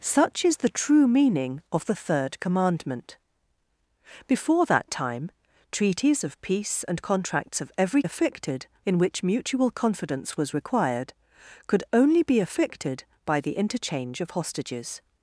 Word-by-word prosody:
Such 320 +6 +3
is 340 -3 +4
the 240 - 0
true 295 -1 +6
meaning 180 - +3
of 170 -1 -1
the 220 - 0
Third 140 -8 -2
Commandment. 180 -9 -1 1.1
Before 315 +6 +3
that - - +2
time 130 - -5 0.4
treaties 235 - +2
of 150 -3 -8
peace 195 +2 -1
and 175 -1 -4
contracts 180 -8 -1
of 155 - -9
every 190 +10 +3
effected 205 - -3 0.2
in 190 -4 +2
which 180 +2 +1
mutual 250 +6 +1
confidence 185 - -3
was 150 -2 -2
required 140 - -1 0.5
could 205 - +2
only 295 +9 +6
be 270 -7 +3
effected 170 - -2 0.2
by 150 -2 +1
the 150 +4 -5
interchange 175 - -3
of 175 - -5
hostages. 145 -8 -6
185 Hz, 140 wpm, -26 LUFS, -, 1.1 s, true